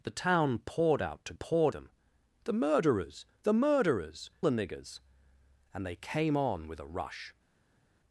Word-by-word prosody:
The - - -7
town 160 -10 +2
poured 160 0 +1
out - - -6
to - - -9
poured 160 -3 +1
them 70 - -14 0.5
"The 235 - -3
murderers! 285 +7 +1 0.2
the 210 - +3
murderers! 275 +3 +2
The 160 - +4
niggers!" 95 - -5 0.7
and 100 - -7
they 85 -1 -7
came 155 -1 -1
on 115 - -1
with 80 - -11
a - - -13
rush. - - -9
155 Hz, 150 wpm, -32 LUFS, -, 0.7 s, The